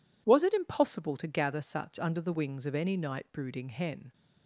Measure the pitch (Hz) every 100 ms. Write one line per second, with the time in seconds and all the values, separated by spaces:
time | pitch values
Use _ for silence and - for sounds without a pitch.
0 | _ _ - 277 370 415 349 - 285 -
1 | 160 139 160 151 143 147 - 151 - -
2 | 165 165 170 160 143 139 139 139 180 190
3 | 151 135 - - 131 127 127 110 170 139
4 | 123 _ _ _